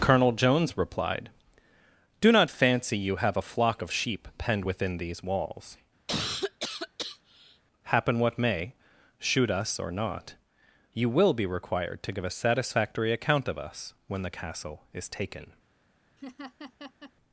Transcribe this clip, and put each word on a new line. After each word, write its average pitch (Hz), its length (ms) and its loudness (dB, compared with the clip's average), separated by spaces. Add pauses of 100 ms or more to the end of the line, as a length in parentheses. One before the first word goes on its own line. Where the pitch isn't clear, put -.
Colonel 127 300 6
Jones 131 460 2
replied: 87 520 -2 (920)
"Do 220 100 8
not 202 180 8
fancy 123 500 2
you 95 200 0
have 104 180 2
a 95 60 2
flock 117 400 0
of - 100 -6
sheep - 460 -4
penned 104 260 0
within 92 360 -2
these 85 260 -6
walls. - 560 -6 (2000)
Happen 120 360 2
what 117 180 0
may, 113 360 -2 (440)
shoot 123 320 0
us 98 300 -2
or 85 100 -6
not, 92 460 -6 (560)
you 120 160 0
will 160 240 4
be 110 140 0
required 90 580 -4
to - 80 -6
give 92 140 -4
a 90 40 -2
satisfactory 117 840 0
account 143 340 0
of 85 100 -4
us - 360 -12 (140)
when 98 140 -4
the 90 80 -4
castle 80 640 -10
is - 160 -10
taken." - 460 -8 (1800)